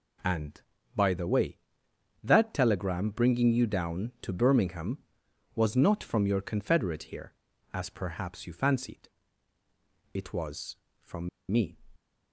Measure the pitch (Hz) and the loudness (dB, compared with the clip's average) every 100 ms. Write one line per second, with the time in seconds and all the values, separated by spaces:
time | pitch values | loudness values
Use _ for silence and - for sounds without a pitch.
0 | _ _ 92 87 73 - _ _ _ 107 | _ _ -4 -4 -4 -12 _ _ _ 0
1 | 98 87 87 127 90 - _ _ _ _ | 0 0 0 0 0 -6 _ _ _ _
2 | _ _ 110 175 226 - 123 98 95 90 | _ _ 4 4 4 2 2 2 0 -2
3 | 107 104 123 123 120 117 117 98 85 85 | -2 2 2 4 2 4 2 0 -2 -4
4 | 113 _ - 90 123 139 90 82 87 147 | -6 _ -8 2 4 4 2 -2 -6 -8
5 | _ _ _ _ _ - 110 123 170 214 | _ _ _ _ _ -2 0 4 2 2
6 | - 113 101 98 - 107 - 165 101 80 | -2 0 2 0 -2 -6 0 0 0 -4
7 | - 73 76 _ _ _ _ 92 - - | -8 -12 -12 _ _ _ _ -8 -8 -6
8 | 90 82 90 - - - 139 131 - - | -6 -6 -8 -8 -14 -2 0 0 -2 -16
9 | _ _ _ _ _ _ _ _ _ _ | _ _ _ _ _ _ _ _ _ _
10 | _ 98 - 92 78 76 - - _ _ | _ -8 -6 -6 -6 -8 -14 -16 _ _
11 | _ 87 87 _ - 113 98 - - - | _ -8 -8 _ -2 0 0 -6 -20 -20
12 | _ _ _ | _ _ _